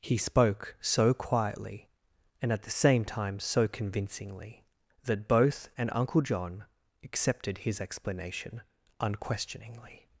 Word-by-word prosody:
He 125 - +1
spoke 105 0 +3
so 115 +3 +5
quietly 115 -5 -3 0.5
and 120 - 0
at 105 -2 -1
the - - -9
same 130 -7 +5
time 100 -1 -5
so 115 +2 +3
convincingly 100 0 -7 0.4
that 105 -1 -2
both 125 +6 +4
and 120 -2 -2
Uncle 125 +7 +3
John 100 - -4 0.4
accepted 100 -1 -1
his 105 -1 -3
explanation 95 +3 -7 0.4
unquestioningly. 115 +2 -6
110 Hz, 120 wpm, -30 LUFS, 100-120 Hz, 0.5 s, so